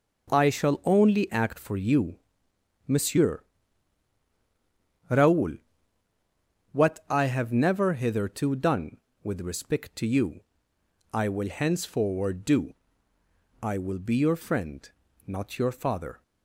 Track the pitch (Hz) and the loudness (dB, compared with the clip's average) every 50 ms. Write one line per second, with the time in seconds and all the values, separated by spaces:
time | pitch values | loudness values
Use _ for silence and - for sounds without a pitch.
0 | _ _ _ _ _ - 143 143 143 143 139 - - 147 143 - - 180 190 202 | _ _ _ _ _ 0 2 4 4 4 2 2 0 0 0 0 0 2 4 6
1 | 214 214 202 208 196 - - 113 113 110 - - - - 104 98 95 110 143 143 | 6 6 4 2 0 0 0 0 0 0 -2 -10 -8 -6 -4 -2 0 2 2 2
2 | 98 82 - _ _ _ _ _ _ _ _ _ _ _ _ _ _ - 135 147 | 2 0 -6 _ _ _ _ _ _ _ _ _ _ _ _ _ _ -2 -2 0
3 | - - - 196 156 101 76 - _ _ _ _ _ _ _ _ _ _ _ _ | 0 2 2 2 2 2 0 -6 _ _ _ _ _ _ _ _ _ _ _ _
4 | _ _ _ _ _ _ _ _ _ _ _ _ _ _ _ _ _ _ _ _ | _ _ _ _ _ _ _ _ _ _ _ _ _ _ _ _ _ _ _ _
5 | _ _ 123 131 143 156 175 165 107 80 - - _ _ _ _ _ _ _ _ | _ _ 2 4 6 6 4 4 0 -2 -4 -10 _ _ _ _ _ _ _ _
6 | _ _ _ _ _ _ _ _ _ _ _ _ _ _ - 135 156 160 160 - | _ _ _ _ _ _ _ _ _ _ _ _ _ _ 2 2 2 2 2 -4
7 | _ _ 135 143 143 135 127 131 123 113 120 120 139 175 190 196 196 190 165 117 | _ _ 0 0 0 0 0 -2 -2 0 2 2 2 2 2 2 0 0 0 0
8 | 123 120 107 110 101 98 _ - 147 139 139 135 135 165 147 95 80 78 - _ | -2 -2 0 0 -2 -2 _ -4 -2 -2 -2 0 0 0 0 0 -4 -8 -14 _
9 | _ _ _ _ _ 98 98 90 90 87 87 - - _ 151 147 - - _ - | _ _ _ _ _ -8 -6 -6 -6 -8 -8 -8 -4 _ -4 -4 -4 -10 _ -6
10 | 123 110 123 139 117 80 76 90 _ _ _ _ _ _ _ _ _ _ _ _ | -4 0 0 0 0 0 -4 -12 _ _ _ _ _ _ _ _ _ _ _ _
11 | _ _ - 110 107 104 98 101 101 98 - - 147 156 180 175 - - - 131 | _ _ -4 -2 -2 0 -2 -2 -4 -6 -4 -4 -2 -2 -2 -2 -4 -6 -2 -2
12 | 107 101 95 92 98 98 95 92 101 - 147 123 - - - _ _ _ _ _ | -2 -2 -2 -2 -2 -2 -4 -4 2 2 2 2 2 -4 -12 _ _ _ _ _
13 | _ _ _ _ _ _ _ _ _ _ _ _ - 107 101 98 92 95 95 92 | _ _ _ _ _ _ _ _ _ _ _ _ -6 -4 -4 -4 -4 -4 -6 -6
14 | 92 107 117 127 147 156 165 165 - - 170 123 87 76 71 67 - - _ _ | -2 -2 0 0 2 0 0 -2 -4 -4 -4 -4 -4 -6 -12 -14 -18 -20 _ _
15 | _ _ _ _ _ - 95 95 101 - - - 120 127 123 - - 139 113 90 | _ _ _ _ _ -8 -8 -8 -8 -8 -4 -4 -4 -4 -4 -4 -6 -4 -4 -4
16 | 82 67 - _ _ _ _ _ | -8 -12 -12 _ _ _ _ _